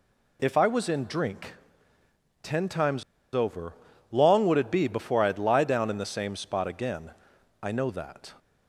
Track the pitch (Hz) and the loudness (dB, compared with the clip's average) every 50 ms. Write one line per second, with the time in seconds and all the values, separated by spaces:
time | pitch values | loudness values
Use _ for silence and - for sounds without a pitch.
0 | _ _ _ _ _ _ _ _ 135 135 - 151 170 220 240 247 - - 160 143 | _ _ _ _ _ _ _ _ -2 2 4 4 4 4 2 0 -2 0 -2 -2
1 | 127 104 - 165 170 107 98 - - - - - _ _ _ _ _ _ _ _ | -2 -4 -4 -4 -4 -4 -6 -8 -14 -16 -18 -20 _ _ _ _ _ _ _ _
2 | _ _ _ _ _ _ _ _ - - 147 160 190 185 - 175 156 147 139 127 | _ _ _ _ _ _ _ _ -8 -4 -2 -2 -2 -2 -2 0 0 0 0 -2
3 | - _ _ _ _ _ - 127 117 104 - 87 85 85 - - - - _ _ | -8 _ _ _ _ _ -2 0 0 0 -2 -8 -12 -12 -14 -16 -20 -20 _ _
4 | _ _ 113 120 143 165 196 220 220 180 160 147 127 104 - 190 165 123 107 113 | _ _ 2 6 6 8 6 6 4 4 4 2 2 2 0 0 0 0 -2 -4
5 | - - 127 117 107 101 95 104 101 110 117 135 156 135 131 117 113 107 104 101 | -4 0 2 4 4 2 2 0 0 2 4 4 4 2 0 0 0 -2 -2 -4
6 | 98 - - 113 101 101 98 95 - - - 95 92 92 87 - 120 127 98 80 | -6 -6 -6 -6 -6 -6 -6 -8 -8 -6 -4 -4 -4 -4 -6 -6 -6 -6 -6 -8
7 | 82 82 - _ _ _ _ _ _ _ _ _ - 101 107 123 135 131 95 90 | -10 -16 -20 _ _ _ _ _ _ _ _ _ -6 -4 -4 -2 -4 -4 -4 -8
8 | 76 69 - - - - - - _ _ _ _ _ | -10 -12 -16 -20 -20 -20 -20 -20 _ _ _ _ _